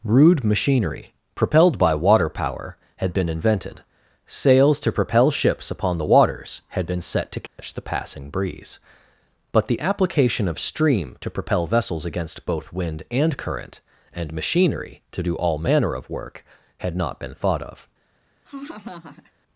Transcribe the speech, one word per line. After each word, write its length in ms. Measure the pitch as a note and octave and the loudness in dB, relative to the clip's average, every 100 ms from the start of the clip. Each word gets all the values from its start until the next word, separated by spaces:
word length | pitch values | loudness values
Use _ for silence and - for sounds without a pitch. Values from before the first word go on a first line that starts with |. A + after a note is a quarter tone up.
Rude 400 | G#2 A#2+ D#3 E3+ | 4 6 8 6
machinery, 680 | A2 G#2 - C3 F2+ A#1 - _ _ | 2 2 2 2 0 -4 -14 _ _
propelled 420 | - B2 D#3 F3+ G#2+ | -2 2 6 4 4
by 180 | F2 | 2
water 340 | D#2 F2+ G#2+ D#2 | 2 4 4 2
power, 480 | - C#2 C2+ - - _ - | -2 -6 -6 -12 -14 _ -6
had 160 | F#2+ | -2
been 160 | F2+ E2+ | 0 -2
invented; 540 | D#2+ A2 G#2 - - _ _ _ _ | 0 2 2 -2 -14 _ _ _ _
sails 540 | _ - C#3 C3 C#3 D3 | _ 0 4 6 6 4
to 120 | A#2 | 0
propel 400 | G#2 G2 A#2 C#3 | 0 2 4 4
ships 380 | - A#2+ F2 - | 4 0 0 -6
upon 280 | F2+ F#2+ E2+ | -4 -2 -2
the 80 | |
waters 580 | F2+ B2+ G#2+ B1 - - _ | 4 6 4 0 -10 -12 _
had 180 | - F2 | -6 -2
been 140 | F2+ | -4
set 300 | - G2 - | -2 -4 -4
to 80 | - | -10
catch 340 | - - - | -10 -14 -12
the 60 | - | -12
passing 500 | - D#2+ - - C#2 | -6 -6 -6 -10 -6
breeze 480 | F#2+ G2 - - - _ _ _ _ _ _ _ | -4 -4 -6 -12 -14 _ _ _ _ _ _ _
but 140 | A2 - | 0 2
the 140 | A#2+ | -2
application 640 | E3 G3+ - - B2+ - F#2+ | -2 0 0 2 2 2 -2
of 120 | D#2+ | -2
steam 580 | - - D#3 A2+ C2+ - | -6 0 2 2 -2 -8
to 100 | - | -8
propel 360 | - - G2 E2 | -6 -2 -2 2
vessels 380 | A2+ - E2 | 0 0 -4
against 400 | E2 F2 E2 - | -4 -4 -6 -8
both 280 | - D#2+ - | -4 -6 -4
wind 300 | F2 F2 D#2+ - | -6 -4 -6 -4
and 260 | B2 D#3+ - | 0 0 -2
current, 440 | - B1+ G1+ - _ _ _ | -6 -6 -8 -18 _ _ _
and 180 | F2 D#2 | -8 -6
machinery 680 | D#2+ - E3+ F3+ D#2+ - - _ | -4 -2 2 2 0 -8 -16 _
to 120 | - | -4
do 120 | E2+ | -2
all 240 | E2+ F2 D#2 | 0 -2 0
manner 360 | F#2+ D3+ F#2+ | 0 2 0
of 140 | C2 - | -4 -6
work 360 | D2 A#1 - _ _ _ _ | -8 -8 -16 _ _ _ _
had 160 | F#2 | -4
not 240 | E2+ D2+ G1+ | -2 -4 -6
been 160 | C2 | -12
thought 280 | C2 G2 D#2 | -4 -2 -2
of. 260 | - - - _ _ _ _ _ _ C#4 C#4 G#3+ G3 E3+ C#3+ - _ _ _ | -4 -14 -20 _ _ _ _ _ _ -14 -12 -14 -14 -16 -16 -20 _ _ _